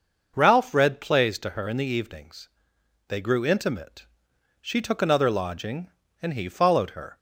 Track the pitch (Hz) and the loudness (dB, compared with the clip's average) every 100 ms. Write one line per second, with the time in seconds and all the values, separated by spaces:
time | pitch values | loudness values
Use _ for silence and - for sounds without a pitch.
0 | _ _ _ 131 160 247 - 143 143 135 | _ _ _ 4 6 6 4 2 2 0
1 | - 147 117 101 101 110 101 120 139 120 | 0 2 2 -2 -8 -6 -6 -4 -2 -4
2 | 110 80 73 - - _ _ _ _ _ | -4 -14 -18 -20 -20 _ _ _ _ _
3 | _ 101 98 123 123 196 190 101 80 - | _ -6 0 0 2 0 -2 -6 -12 -20
4 | _ _ _ _ _ _ - 233 226 220 | _ _ _ _ _ _ -6 -6 -4 -2
5 | 165 143 131 101 90 87 104 143 180 _ | 0 2 2 0 -4 -8 -8 -10 -12 _
6 | _ _ 170 131 90 - 175 160 92 92 | _ _ -8 -6 -8 2 2 4 -2 -10
7 | 135 - | -16 -18